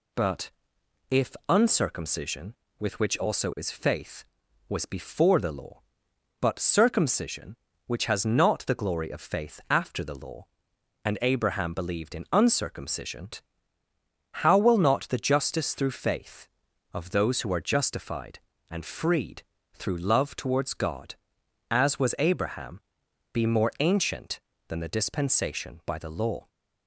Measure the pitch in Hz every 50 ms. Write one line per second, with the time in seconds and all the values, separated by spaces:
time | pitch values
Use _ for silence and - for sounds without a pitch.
0 | _ _ _ - 110 95 87 - - - _ _ _ _ _ _ _ _ _ _
1 | _ _ 131 131 131 - - - _ - 160 202 233 226 - - 107 82 - -
2 | 82 76 - - 71 - - 67 78 104 - _ _ _ _ _ 104 101 - -
3 | 110 101 - - 95 107 104 - - 95 - - - - - - - 147 113 76
4 | 71 - - - - _ _ _ _ _ _ _ _ _ 104 85 - _ - 90
5 | - - - - 160 185 196 139 92 82 73 67 64 - - _ _ _ _ _
6 | _ _ _ _ _ _ _ _ - 117 - - - - - 202 226 247 - -
7 | 165 127 - - 85 - - - 67 85 113 _ _ _ _ _ _ - 120 117
8 | - - 107 98 - 110 110 135 165 208 175 - - - 123 - 101 98 87 82
9 | 80 - - 82 - - - 85 76 73 - - - _ 139 165 175 - - -
10 | 85 73 73 67 67 65 60 60 - _ _ _ _ _ _ _ _ _ _ _
11 | _ 107 104 - 120 127 131 123 113 101 90 101 90 85 85 92 90 87 87 82
12 | 80 - - 80 82 _ - 196 233 240 - - 95 73 _ 76 71 69 - -
13 | 67 - - 62 87 110 - - _ _ _ _ _ _ _ _ _ _ _ _
14 | _ _ _ _ _ _ - - - 156 180 202 208 240 233 208 170 139 135 -
15 | - - - 120 - - 143 147 - - - 160 147 - - - 135 135 131 -
16 | - 113 90 - - - - - - _ _ _ _ _ _ _ _ _ - 90
17 | 85 90 - 101 104 117 127 - - 107 92 85 82 - - 139 139 - - -
18 | - - 85 71 60 52 - - _ _ _ _ _ _ 82 82 82 - - -
19 | - 165 175 156 95 67 - - _ _ _ _ _ _ _ - - - 90 85
20 | 87 98 113 123 143 139 - - - 131 127 131 135 - - _ 107 85 71 65
21 | 69 - - _ _ _ _ _ _ _ _ _ _ _ 117 123 135 143 - -
22 | 135 120 - - 143 175 185 - 85 78 - - 67 60 90 98 _ _ _ _
23 | _ _ _ _ _ _ _ 120 117 113 113 110 107 - - - 151 170 196 196
24 | - - - 62 - - - - _ _ _ _ _ _ 82 82 82 82 - 110
25 | - - - - 143 135 - - 98 78 73 - - 62 58 85 _ - 80 80
26 | - 80 80 85 110 117 76 - - _ _ _ _ _ _ _ _